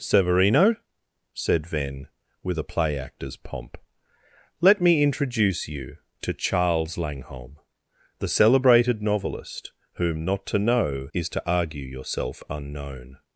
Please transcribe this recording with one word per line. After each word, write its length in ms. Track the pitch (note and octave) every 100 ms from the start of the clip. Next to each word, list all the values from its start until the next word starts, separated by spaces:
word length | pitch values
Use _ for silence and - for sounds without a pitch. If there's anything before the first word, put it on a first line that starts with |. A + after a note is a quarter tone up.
"Severino," 760 | - G2+ F2+ F2+ G2 B2+ G#3 A3+ _ _ _ _ _
said 360 | - - E2+ D#2
Venn, 400 | D#2 C#2 C2+ C#2+ _ _ _
with 160 | F#2 E2
a 60 |
play 340 | D2+ - D#2+ C#2+
actor's 400 | C2 _ C2+ -
pomp, 400 | - C2 A#1+ - _ _ _ _ _ _ _ _
"let 220 | F3+ G#3
me 220 | F3 D#3+
introduce 640 | D3 - C3+ A#2 G2+ F2+ -
you 300 | D2 C2 C#2+ _ _
to 120 | -
Charles 640 | E2+ - F#2+ F2+ E2 D#2+ -
Langholm, 600 | D#2 C#2 C#2 C2 B1 C#2 _ _ _ _ _ _
the 80 | F#2+
celebrated 720 | - A2 C3 C3 A#2+ A#2+ A2
novelist 720 | G#2 G#2 F#2+ B1+ - - - _ _
'whom 300 | - F2 D#2+
not 220 | E2 F#2+
to 140 | - G#2
know 500 | G#2+ A#2+ D#2 C2+ C2+
is 140 | F2+ E2
to 140 | - -
argue 360 | F2 E2+ D2+ C2+
yourself 560 | C2 B1+ - B1+ C2 -
unknown.'" 680 | D2 C#2+ D2 C#2+ C2 B1+ C2+ _